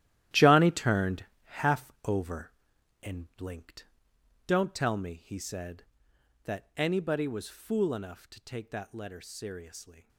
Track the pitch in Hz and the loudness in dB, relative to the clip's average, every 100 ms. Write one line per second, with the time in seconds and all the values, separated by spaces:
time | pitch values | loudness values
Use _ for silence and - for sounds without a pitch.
0 | _ _ _ - 147 151 170 - 123 101 | _ _ _ 8 10 10 8 4 2 2
1 | 95 92 - _ _ - 147 139 - _ | 2 -2 -8 _ _ -2 0 0 -4 _
2 | - 101 87 82 76 _ _ _ _ _ | -2 -2 -2 -10 -12 _ _ _ _ _
3 | 104 92 82 - 92 85 - - - _ | -10 -10 -12 -12 -10 -10 -16 -20 -20 _
4 | _ _ _ _ - 180 190 - 131 104 | _ _ _ _ 0 0 0 -2 -2 0
5 | 90 82 - 98 - 95 87 90 _ _ | -6 -10 -10 -10 -8 -10 -10 -14 _ _
6 | _ _ _ _ - 98 _ - 160 185 | _ _ _ _ -10 -10 _ -4 0 0
7 | 165 151 147 110 - - - 220 185 113 | 0 -2 -2 -4 -10 -18 -4 0 2 0
8 | 95 87 - - - 123 107 107 98 113 | -6 -14 -20 -20 -12 -12 -8 -10 -10 -12
9 | 101 90 - - 107 90 82 - - 82 | -12 -12 -14 -12 -10 -10 -14 -18 -18 -20
10 | _ | _